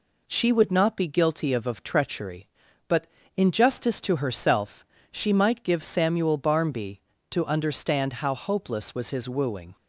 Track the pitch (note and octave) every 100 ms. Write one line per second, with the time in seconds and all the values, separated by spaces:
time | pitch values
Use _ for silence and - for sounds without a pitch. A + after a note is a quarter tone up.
0 | _ _ _ - A#3 A3+ G#3+ F#3 G#3+ -
1 | E3+ E3+ E3 - C#3+ B2 A#2 A2+ - D#3+
2 | C#3 - G2+ F2+ - _ _ _ _ E3
3 | _ _ _ - F#3+ F#3+ B3 - A#3+ -
4 | - D#3+ C3+ - D#3 A#2 G#2 - _ _
5 | _ - G#3 G3+ G3+ A#3+ - E3+ - -
6 | D#3+ E3+ D#3+ D3+ D3+ D#3 D#3+ A#2+ G2+ G2+
7 | _ _ _ F3 D#3+ D#3 D#3 - - C#3+
8 | C3+ B2 C#3+ C3 - G3+ - A2 - B2
9 | A#2+ C3 B2 B2+ C3+ G2 E2+ -